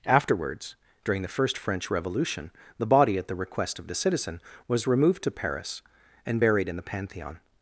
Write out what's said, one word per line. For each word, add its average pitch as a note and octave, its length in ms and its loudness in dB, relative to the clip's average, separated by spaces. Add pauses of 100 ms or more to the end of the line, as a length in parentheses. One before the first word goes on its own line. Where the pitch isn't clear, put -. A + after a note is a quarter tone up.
Afterwards, A2 680 2 (280)
during G2 180 0
the F#2 60 -6
first C3 300 -2
French F#2+ 320 -4
Revolution, F2+ 600 -2 (260)
the A2+ 80 -2
body, A#2 320 6
at F2+ 100 -6
the F#2+ 80 -4
request F2+ 440 -6
of D#2+ 80 -16
the - 80 -8
citizen, D#3 440 -2 (280)
was A#2+ 200 0
removed C#3 360 4
to - 80 0
Paris, - 500 -6 (440)
and A#2 160 0
buried G#2+ 280 4
in E2+ 80 -6
the F2+ 60 -6
Pantheon. F#2+ 560 -10 (240)